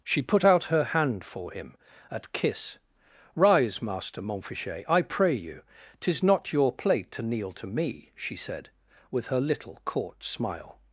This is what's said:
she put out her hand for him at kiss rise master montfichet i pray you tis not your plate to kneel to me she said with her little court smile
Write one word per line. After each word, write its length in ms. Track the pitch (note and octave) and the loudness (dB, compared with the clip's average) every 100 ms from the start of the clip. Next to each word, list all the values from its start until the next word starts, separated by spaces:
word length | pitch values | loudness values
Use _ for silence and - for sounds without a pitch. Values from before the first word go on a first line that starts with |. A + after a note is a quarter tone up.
she 180 | - D#3 | 0 -2
put 220 | B2+ G3+ | 2 6
out 220 | G3 F3+ | 8 6
her 180 | - D#3+ | 4 2
hand 400 | C#3+ E3 D3 G2+ | 2 2 2 0
for 280 | - F#2+ F2 | -6 -10 -8
him 240 | F#2+ - - _ - - | -8 -12 -16 _ -20 -10
at 240 | A2 - | -10 -8
kiss 440 | - D#3 - - - _ _ _ _ _ | -2 -2 -2 -12 -16 _ _ _ _ _
rise 460 | - G3 F3 A#2 - | 4 6 6 4 -2
master 400 | A2 F#2+ - - | -6 -6 -8 -10
montfichet 640 | G2+ G2+ - - G2 E2+ - | -6 -6 -8 -10 -8 -8 0
i 120 | F3+ | 0
pray 320 | - - F#3+ | 0 2 2
you 300 | B2 D#2+ D2+ _ - - _ | 2 -6 -14 _ -20 -20 _
tis 240 | - E3+ | -4 2
not 300 | F#3 F#3+ - | 4 4 2
your 200 | D3 C3+ | 2 2
plate 380 | - G3+ C#3 - | 2 0 0 -2
to 100 | - | -6
kneel 300 | A2+ A#2 G2 | -4 -2 -4
to 140 | - G2 | -8 -6
me 440 | A#2 E3 D2+ _ | -4 -4 -6 _
she 200 | - - | -12 -10
said 340 | - - D#2+ - _ _ _ _ | -8 -8 -8 -10 _ _ _ _
with 160 | B2+ - | -6 0
her 140 | B2+ | 0
little 400 | C#3+ - - - | 0 -2 -4 -10
court 380 | - C#3 F2+ - | -4 -4 -6 -10
smile 560 | - - A2+ E2 - - _ | -12 -4 -4 -4 -12 -20 _